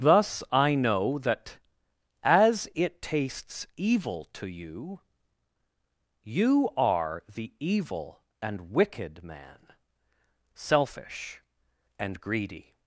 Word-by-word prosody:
Thus 200 +9 +6
I 140 +3 +5
know 130 +1 +1
that, 125 -4 -3 0.6
as 215 +3 +6
it 175 +1 -2
tastes 145 -4 -4
evil 190 - 0
to 100 - -9
you, 90 - -12 1.2
you 245 - +3
are 80 0 +1
the 115 +2 -10
evil 185 +2 -4 0.2
and 100 -5 -7
wicked 105 - 0
man, 70 -5 -18 0.8
selfish 145 -4 -1 0.6
and 95 -3 -6
greedy.' 100 -1 -6
130 Hz, 95 wpm, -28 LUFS, -, 1.2 s, Thus